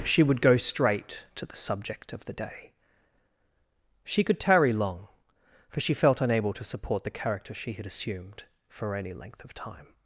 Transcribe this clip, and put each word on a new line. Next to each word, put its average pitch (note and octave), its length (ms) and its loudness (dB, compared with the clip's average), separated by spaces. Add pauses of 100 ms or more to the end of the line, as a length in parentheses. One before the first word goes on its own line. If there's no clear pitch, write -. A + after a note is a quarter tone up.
She - 200 4
would C#3 180 4
go B2+ 160 8
straight - 680 0 (100)
to - 100 -8
the - 100 -20
subject - 560 -2
of - 140 -12
the G#2+ 80 -8
day. - 400 -10 (1300)
She - 200 0
could G3 160 2
tarry E3 340 6
long, G2 340 -2 (640)
for - 100 -6
she - 140 0
felt C#3 280 4
unable A2+ 320 2
to - 100 -10
support - 400 -4
the G#2 60 -6
character - 440 -6
she - 200 -8
had G2+ 120 -10
assumed G2 580 -6 (240)
for G#2 280 -6
any F#2+ 180 -6
length - 320 -16
of - 80 -18
time. - 340 -14 (180)